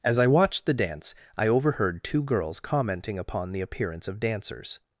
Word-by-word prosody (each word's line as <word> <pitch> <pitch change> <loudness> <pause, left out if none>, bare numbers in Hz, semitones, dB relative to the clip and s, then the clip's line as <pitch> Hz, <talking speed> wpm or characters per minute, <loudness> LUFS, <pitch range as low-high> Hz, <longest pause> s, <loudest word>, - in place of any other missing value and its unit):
As 120 0 +4
I 125 - +7
watched 170 +9 +5
the 155 - +3
dance 85 - -2 0.2
I 110 - +2
overheard 115 - +2
two 150 0 0
girls 115 - -1
commenting 105 -8 -2
upon 90 0 -5
the 95 0 -4
appearance 85 -3 -5
of 95 +2 -7
dancers. 110 -3 -4
110 Hz, 180 wpm, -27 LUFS, 90-130 Hz, 0.2 s, I